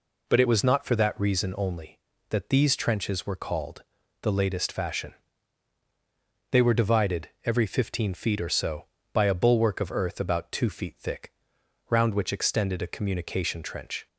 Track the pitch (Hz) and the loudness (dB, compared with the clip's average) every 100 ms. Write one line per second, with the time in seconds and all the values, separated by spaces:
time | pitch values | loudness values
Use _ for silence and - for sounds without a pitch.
0 | _ _ _ 120 120 110 127 139 - 110 | _ _ _ 4 6 4 4 2 2 2
1 | 107 - 101 95 95 92 98 85 78 _ | 2 2 0 0 -2 -2 -4 -4 -10 _
2 | _ _ _ 104 - 135 143 - - 104 | _ _ _ -4 0 2 2 0 0 -2
3 | - 98 - 95 - 82 76 - _ _ | -2 -4 -4 -8 -4 -4 -6 -12 _ _
4 | _ _ 110 98 98 90 - - 85 - | _ _ 0 2 0 -2 -4 -4 -6 -6
5 | 73 - _ _ _ _ _ _ _ _ | -10 -18 _ _ _ _ _ _ _ _
6 | _ _ _ _ _ 127 120 113 104 113 | _ _ _ _ _ 4 4 4 4 2
7 | 101 85 - _ - 117 110 - 120 - | 2 -2 -6 _ -2 0 0 0 -2 -2
8 | 107 90 110 101 85 - 85 78 - _ | -2 -2 -2 -2 -2 -2 -4 -6 -12 _
9 | _ 110 101 90 120 117 110 - 92 117 | _ 2 2 4 4 4 2 0 -4 -2
10 | 90 - 90 85 - - 110 - 90 _ | -2 -2 -2 -2 -2 -2 -2 -2 -8 _
11 | - 71 - _ _ _ _ _ _ 117 | -8 -8 -12 _ _ _ _ _ _ 2
12 | 117 101 95 101 - - 98 90 87 - | 2 0 -2 -2 -2 0 -2 -2 -6 -4
13 | 101 92 - 98 87 82 78 - - - | -2 -2 -2 -4 -4 -6 -8 -10 -10 -12
14 | - | -10